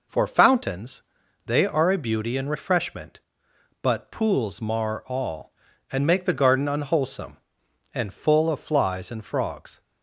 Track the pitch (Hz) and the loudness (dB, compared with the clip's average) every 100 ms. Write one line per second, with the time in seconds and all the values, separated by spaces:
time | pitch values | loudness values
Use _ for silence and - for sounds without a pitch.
0 | _ 123 104 - 214 269 - 90 117 - | _ -2 0 6 6 6 0 -6 -10 -14
1 | _ _ _ _ - 123 190 143 170 190 | _ _ _ _ 0 2 2 2 2 0
2 | 123 110 107 131 139 147 - 180 - - | 0 -2 -2 -4 -4 -6 -2 -2 -2 -10
3 | 80 - _ _ _ _ _ _ 131 113 | -14 -18 _ _ _ _ _ _ -2 -2
4 | _ - 220 165 107 - 107 113 110 107 | _ -2 0 2 -2 -4 -4 -2 -2 -4
5 | - 127 113 78 - _ _ _ _ 135 | -6 -4 -4 -6 -12 _ _ _ _ -2
6 | 143 185 - 131 131 131 143 147 143 160 | 2 2 0 2 4 4 0 -4 0 0
7 | 131 - 78 - _ _ _ _ _ 135 | 0 -6 -12 -14 _ _ _ _ _ -6
8 | 107 - - 151 160 143 - 151 98 92 | -6 -2 2 4 2 -4 0 0 2 -2
9 | 92 113 - 139 98 76 - - _ _ | -6 -8 -4 -4 -4 -6 -16 -20 _ _